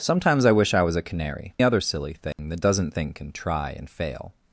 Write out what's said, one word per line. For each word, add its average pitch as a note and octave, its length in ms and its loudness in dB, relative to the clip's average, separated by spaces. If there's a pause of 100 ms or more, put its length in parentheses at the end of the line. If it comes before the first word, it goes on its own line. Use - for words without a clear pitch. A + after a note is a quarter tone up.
Sometimes D3+ 460 4
I A#2 40 8
wish G#2+ 220 4
I G2 80 4
was E2+ 140 2
a E2+ 80 -2
canary D#2 580 -6
other A#2 180 4
silly D2+ 320 -4
thing D2+ 380 -10
that E2+ 100 -6
doesn't F#2+ 340 2
think D2 280 -4
and C#2+ 120 -12
try D#2 360 -4
and C#2+ 180 -12
fail. - 460 -8 (180)